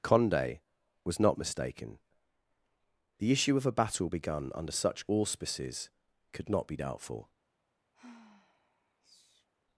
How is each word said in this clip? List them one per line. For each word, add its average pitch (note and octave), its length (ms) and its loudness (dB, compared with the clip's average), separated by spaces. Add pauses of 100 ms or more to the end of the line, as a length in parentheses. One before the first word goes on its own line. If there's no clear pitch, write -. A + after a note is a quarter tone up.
Conde E2+ 580 4 (460)
was F2 140 -2
not G#2 180 6
mistaken: B1 600 -6 (1200)
the A2 120 2
issue C3+ 240 4
of C3+ 120 2
a B2+ 40 4
battle G#2+ 380 0
begun D#2 480 -4
under D#2+ 160 -6
such - 380 0
auspices F2 800 -2 (420)
could - 160 -10
not G2 200 0
be D2+ 100 -8
doubtful. B1+ 560 -8 (2500)